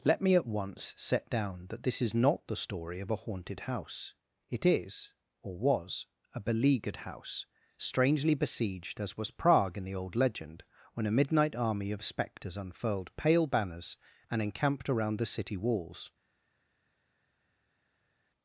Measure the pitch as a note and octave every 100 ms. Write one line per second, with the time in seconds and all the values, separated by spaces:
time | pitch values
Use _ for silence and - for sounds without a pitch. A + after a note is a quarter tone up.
0 | C3 E3+ F#3+ F3+ C3 G#2 G2 - - -
1 | - B2 - A#2 G2+ F2+ F#2 - B2+ -
2 | A2+ A2+ B2+ F#3 - G#2+ - F#2+ E2 F2+
3 | G2 G#2+ - F#2 F2 F#2 - A#2+ - -
4 | - _ _ _ _ A#2+ F3+ C#3 F2 -
5 | - _ _ _ G#2 F2+ B2+ A2+ F2+ -
6 | - _ _ A#2 A2 A2+ C#3 C3 - -
7 | - B1 - - - _ _ _ - -
8 | C3 D3 D#3 D3 - - G#2+ F#2 E2+ -
9 | G2+ - A2 - E3+ D3+ F#2+ F#2+ F#2 F#2+
10 | F#2 A2 C3 - D2+ D#2+ - _ - -
11 | G#2+ A2+ C#3+ D#3 D3+ A#2+ A#2 G#2 G2+ G#2
12 | - - A2 - F#2+ F#2 F#2+ - A2+ G2+
13 | F#2 - D#3 E3+ D3+ B2 G2 E2+ - -
14 | _ _ _ A2+ G#2 - D3 C#3 - A#2+
15 | G#2+ G#2+ A#2 - - G2 A2 G#2+ E2+ E2+
16 | - _ _ _ _ _ _ _ _ _
17 | _ _ _ _ _ _ _ _ _ _
18 | _ _ _ _